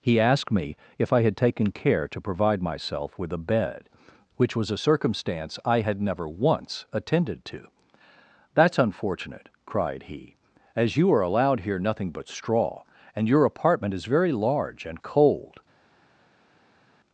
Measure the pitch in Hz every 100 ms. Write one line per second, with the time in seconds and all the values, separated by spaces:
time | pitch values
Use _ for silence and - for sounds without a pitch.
0 | - 113 113 139 - 101 73 - _ -
1 | 123 123 113 98 123 - 104 - 147 92
2 | 73 - - 87 107 104 90 73 - 76
3 | 71 - 85 85 80 113 87 - _ _
4 | - _ _ - 123 120 104 101 - 156
5 | 127 104 - 85 78 - 120 120 107 101
6 | 101 90 80 85 139 - - - - 110
7 | - 160 147 76 - 76 - _ _ _
8 | _ _ _ _ _ - 170 - 117 -
9 | 104 87 - - - _ - 110 80 67
10 | - 73 64 _ _ _ _ - 117 120
11 | 190 131 87 104 135 127 95 95 101 107
12 | 95 73 - - - 113 90 - - _
13 | - - 110 139 127 - 160 175 104 95
14 | 104 147 180 120 110 143 80 113 85 82
15 | - 143 147 95 - - _ _ _ _
16 | _ _ _ _ _ _ _ _ _ _
17 | _